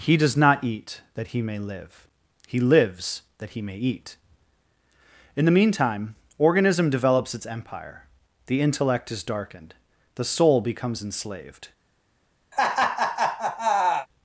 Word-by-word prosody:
He 165 0 +4
does 150 -5 +2
not 140 -2 +5
eat 115 -4 -7
that 115 - -8
he 120 -1 -4
may 105 -2 -6
live; 100 -3 -12 0.5
he 125 - -3
lives 115 - +3 0.2
that 110 - -13
he 115 - -9
may 100 -2 -9
eat. 125 +3 -5 1.2
In 145 +3 +1
the 165 - +6
meantime, 135 - +2 0.2
organism 175 +1 +4
develops 130 -2 +1
its 115 - -10
empire; 115 0 -12 0.4
the 130 +3 0
intellect 135 -5 0
is 115 -4 -6
darkened, 95 -6 -9 0.4
the 125 - -4
soul 130 +3 +4
becomes 115 -1 -5
enslaved. 100 -1 -9
120 Hz, 120 wpm, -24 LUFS, 105-145 Hz, 1.2 s, the